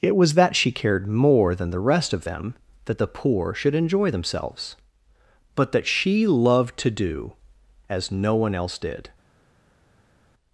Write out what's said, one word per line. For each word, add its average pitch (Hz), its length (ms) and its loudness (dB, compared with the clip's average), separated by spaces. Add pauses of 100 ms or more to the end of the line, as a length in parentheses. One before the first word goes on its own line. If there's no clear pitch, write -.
It 196 140 0
was 175 180 4
that 180 220 4
she - 160 0
cared 98 360 -2
more 113 460 4
than 90 160 -4
the 90 100 -4
rest 143 340 0
of 87 120 -6
them 85 320 -8 (300)
that 110 120 -4
the 87 100 0
poor 92 460 -2
should 143 220 0
enjoy 170 360 0
themselves, - 680 -6 (800)
but 135 160 0
that 113 140 2
she 208 420 0
loved 123 500 2
to 127 120 0
do 82 440 -4 (560)
as 95 220 -6
no 101 240 0
one 110 180 0
else 90 240 -6
did. - 320 -10 (1400)